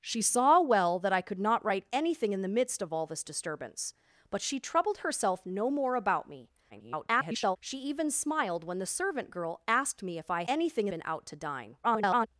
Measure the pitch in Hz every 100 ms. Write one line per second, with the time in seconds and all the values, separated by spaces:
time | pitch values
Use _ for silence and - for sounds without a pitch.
0 | - 226 - 240 262 339 302 208 175 180
1 | 190 185 - 185 208 233 - 196 - 262
2 | 330 311 214 190 190 220 247 - 175 160
3 | 160 160 - 147 165 151 120 - - -
4 | _ _ _ 202 - 269 - 339 370 403
5 | 349 - 202 185 185 190 233 285 262 254
6 | 196 165 - 143 117 _ _ 104 107 156
7 | - 233 165 226 208 185 - 269 269 294
8 | 311 - 294 311 220 170 170 185 185 -
9 | 381 285 - 175 165 - - 233 277 -
10 | 190 165 - 175 175 294 339 - 202 170
11 | - 160 - 151 156 135 107 127 - 220
12 | 202 233 226